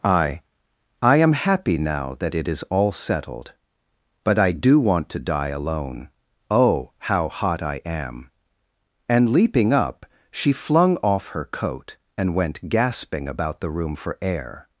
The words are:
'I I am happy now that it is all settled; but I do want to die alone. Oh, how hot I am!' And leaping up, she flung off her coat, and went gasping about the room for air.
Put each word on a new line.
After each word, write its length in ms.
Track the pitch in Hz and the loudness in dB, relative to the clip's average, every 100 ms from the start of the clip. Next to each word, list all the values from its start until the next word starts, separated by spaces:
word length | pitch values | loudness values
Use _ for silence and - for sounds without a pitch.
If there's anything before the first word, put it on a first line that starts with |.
'I 380 | 107 90 76 69 _ _ _ _ _ _ | 4 2 2 -4 _ _ _ _ _ _
I 160 | 120 147 | 4 6
am 160 | 160 | 4
happy 440 | 147 196 190 - 80 | 2 0 0 0 -2
now 380 | 76 73 67 67 | -2 -4 -6 -6
that 140 | 85 | -4
it 120 | 82 78 | -2 -4
is 160 | 76 | -6
all 280 | - 95 101 | -2 0 0
settled; 600 | - - 82 - 60 62 _ _ _ _ _ _ _ | -2 -4 -4 -4 -12 -14 _ _ _ _ _ _ _
but 160 | - 104 | 0 2
I 120 | 95 | 2
do 280 | 80 123 147 | 2 4 6
want 300 | 113 87 76 | 6 2 0
to 100 | 80 | -6
die 300 | 67 76 71 | -4 -2 -2
alone. 600 | 71 73 80 69 60 67 _ _ _ _ | -4 -4 -4 -6 -10 -14 _ _ _ _
Oh, 420 | 107 123 78 65 _ | 2 4 2 -4 _
how 300 | - 95 80 | -2 0 0
hot 320 | - 98 85 | -2 -2 -2
I 200 | 78 71 | -4 -6
am!' 440 | 85 80 67 62 64 _ _ _ _ _ _ _ - | -6 -6 -6 -12 -18 _ _ _ _ _ _ _ 0
And 220 | 120 120 | 2 4
leaping 440 | 135 233 143 107 | 4 4 4 2
up, 320 | 135 71 - - _ _ | 2 0 -6 -20 _ _
she 220 | - 143 | -2 -2
flung 440 | 135 - 156 180 180 | -2 2 4 4 4
off 320 | 104 98 - | 2 0 -2
her 160 | 82 | -10
coat, 520 | 71 - 98 67 - - _ - | -8 -4 -4 -6 -12 -20 _ -2
and 180 | 95 | 0
went 340 | 85 85 76 85 | 0 0 -4 -2
gasping 580 | 110 127 - - 76 69 | 0 0 -2 -6 -6 -6
about 340 | 67 80 76 | -4 -6 -4
the 80 | 82 | -6
room 260 | 80 82 | -4 -4
for 220 | 76 - - | -4 -8 -4
air. 460 | 92 85 60 - - _ | -4 -4 -8 -16 -20 _